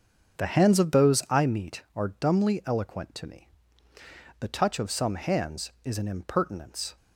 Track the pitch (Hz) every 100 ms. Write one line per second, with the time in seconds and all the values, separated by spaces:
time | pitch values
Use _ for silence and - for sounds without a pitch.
0 | _ _ _ - 101 - 208 190 175 139
1 | 139 135 - 131 151 110 90 - _ 110
2 | 101 95 147 185 208 202 - 117 101 98
3 | 85 - 82 - _ _ _ _ _ -
4 | - - - _ 107 - 196 - 104 -
5 | 117 95 - 185 78 78 - _ 131 107
6 | 104 92 - 180 - 92 73 - - -
7 | _